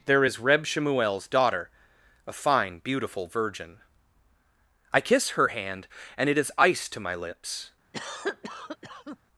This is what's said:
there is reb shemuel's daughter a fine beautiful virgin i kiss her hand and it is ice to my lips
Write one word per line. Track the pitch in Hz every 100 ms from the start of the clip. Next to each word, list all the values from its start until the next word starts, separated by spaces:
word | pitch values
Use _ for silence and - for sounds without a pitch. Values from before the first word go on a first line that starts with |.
there | - 139
is | 131 110
reb | 123 151
shemuel's | 156 160 147 135 107 98 -
daughter | 131 123 92 85 _ _ _ _ _
a | -
fine | - 147 135 98 85
beautiful | 123 135 107 - 85
virgin | 117 107 95 82 85 _ _ _ _ _ _ _ _ _ _ _
i | 139
kiss | - 254 -
her | - 135
hand | 117 95 95 95 - - -
and | 139
it | 147
is | 139 -
ice | 151 135 -
to | -
my | 95
lips | 87 87 - - - - _ _ - - - - - - - - 302 - - - 269 _